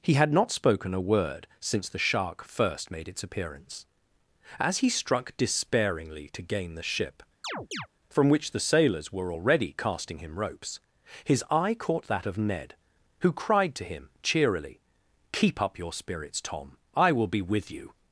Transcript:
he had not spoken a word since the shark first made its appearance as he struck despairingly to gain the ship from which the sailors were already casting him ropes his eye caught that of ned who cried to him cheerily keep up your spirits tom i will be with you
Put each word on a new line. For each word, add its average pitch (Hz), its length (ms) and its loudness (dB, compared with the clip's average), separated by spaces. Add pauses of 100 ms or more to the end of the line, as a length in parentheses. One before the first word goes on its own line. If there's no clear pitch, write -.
he 170 120 4
had 151 180 4
not 196 180 4
spoken 98 420 2
a 95 80 -2
word 90 440 0 (140)
since - 280 -4
the - 120 -10
shark 92 440 -2
first - 460 -2
made 80 180 -10
its - 160 -10
appearance 80 640 -10 (720)
as 175 200 0
he 254 100 4
struck - 480 -2
despairingly 80 920 -2
to - 120 -12
gain 87 340 -6
the 80 80 -10
ship - 380 -4 (880)
from 143 180 4
which 147 220 2
the 117 100 -4
sailors 127 520 4
were 90 200 -4
already 98 480 2
casting 90 400 -4
him 80 200 -10
ropes - 420 -8 (440)
his 131 260 2
eye 175 240 2
caught 165 340 -2
that 98 180 -2
of 95 120 -2
ned 101 360 -2 (460)
who - 120 4
cried 196 440 0
to - 80 -8
him 76 260 -10 (140)
cheerily 92 560 2 (500)
keep - 320 2
up 98 160 -2
your 85 140 -6
spirits 78 480 -8
tom 69 360 -10 (200)
i 156 160 6
will 113 160 2
be 101 140 0
with 98 280 0
you - 240 -14 (180)